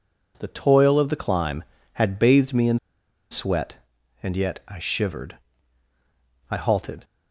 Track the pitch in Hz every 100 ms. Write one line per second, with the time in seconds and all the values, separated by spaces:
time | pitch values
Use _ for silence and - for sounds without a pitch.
0 | _ _ _ _ - - 143 139 139 147
1 | 143 156 - 92 78 71 - _ _ -
2 | 107 98 117 139 131 120 120 120 _ _
3 | _ _ _ - 98 87 - - _ _
4 | _ _ 95 92 92 82 - 95 - -
5 | 104 - 71 - _ _ _ _ _ _
6 | _ _ _ _ _ 104 - 101 - 85
7 | _ _ _